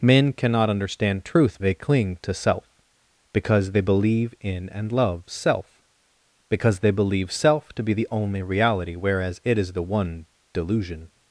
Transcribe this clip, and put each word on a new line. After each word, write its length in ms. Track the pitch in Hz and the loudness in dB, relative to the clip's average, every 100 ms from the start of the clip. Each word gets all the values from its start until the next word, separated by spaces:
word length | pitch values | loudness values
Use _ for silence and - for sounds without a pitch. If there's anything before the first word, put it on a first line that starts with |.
Men 320 | 120 131 139 | 6 6 4
cannot 380 | 135 123 117 110 | 0 0 2 2
understand 520 | 104 98 - 104 98 | 0 -4 -2 0 0
Truth 380 | - 170 131 - | 2 4 4 2
they 140 | 98 | -2
cling 440 | 92 - 143 98 90 | -2 0 0 0 -4
to 120 | - | -8
self, 340 | 92 113 92 _ _ _ _ _ _ _ | -2 -2 -2 _ _ _ _ _ _ _
because 400 | 107 - 107 95 | -4 2 0 2
they 80 | 101 | 0
believe 540 | 95 98 110 113 117 - | 2 2 2 0 -2 -6
in 280 | 101 92 92 | -8 -6 -8
and 220 | 101 107 | -8 -4
love 300 | 120 117 87 - | 0 0 -2 -10
self, 540 | - 165 104 - _ _ _ _ _ _ _ _ | -4 -2 -2 -6 _ _ _ _ _ _ _ _
because 300 | 107 117 98 | 0 0 2
they 100 | 107 | 0
believe 400 | 101 98 98 92 | 2 0 0 -4
self 420 | - 151 151 - | 0 2 2 -4
to 100 | - | -6
be 100 | 110 | -2
the 140 | 104 113 | -2 -2
only 320 | 107 104 98 | -2 -2 -4
reality, 540 | 92 95 117 101 87 87 | -2 0 2 0 -4 -4
whereas 440 | 98 95 92 90 | -2 0 -2 -4
it 160 | 123 110 | -2 0
is 120 | 92 | -2
the 120 | 92 | -6
one 420 | 87 107 90 82 82 _ _ | -4 -2 -2 -6 -14 _ _
delusion. 600 | 92 82 113 90 80 82 _ _ | -6 -2 -2 -4 -10 -14 _ _